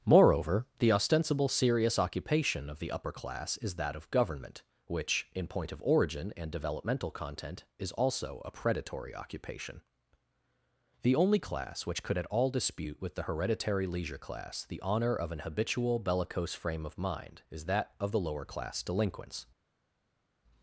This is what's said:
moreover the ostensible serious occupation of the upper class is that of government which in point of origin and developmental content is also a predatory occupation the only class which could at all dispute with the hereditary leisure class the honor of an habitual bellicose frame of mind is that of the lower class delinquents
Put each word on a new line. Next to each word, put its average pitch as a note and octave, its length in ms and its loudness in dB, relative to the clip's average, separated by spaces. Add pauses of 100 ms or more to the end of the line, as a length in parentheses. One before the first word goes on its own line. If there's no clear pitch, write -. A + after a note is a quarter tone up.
moreover G#2+ 600 8 (140)
the A2+ 120 6
ostensible C#3+ 560 4
serious A#2 520 4
occupation F2+ 720 0
of D2 80 -10
the E2 120 -4
upper - 200 -4
class B1+ 460 -6
is F#2+ 180 -4
that D2+ 200 -2
of - 160 -12
government E2+ 520 0 (240)
which - 460 -2
in F2+ 140 -4
point E2+ 240 -4
of D2 120 -10
origin F#2+ 520 2
and D#2+ 160 -6
developmental D#2 600 -2
content D2+ 540 -8 (120)
is F#2+ 140 -6
also A2 520 -2
a - 80 -8
predatory C#2 640 -2
occupation - 680 -10 (1200)
the B2+ 120 6
only G3 240 4
class - 460 -6
which - 180 -4
could F#2+ 140 0
at F2 100 -2
all B2 220 2
dispute D#2+ 500 -4
with F#2 160 -6
the E2+ 80 -4
hereditary F#2+ 640 0
leisure E2+ 320 -4
class - 460 -8
the - 160 -8
honor A2 340 2
of E2 160 -2
an D#2+ 80 -4
habitual A#2+ 600 0
bellicose F2+ 540 0
frame D#2+ 320 -4
of D2+ 120 -8
mind - 520 -4
is D#2 160 -10
that G2 340 0
of G2+ 120 -2
the G#2+ 80 2
lower D2+ 260 -2
class - 380 -8
delinquents - 640 -2 (1160)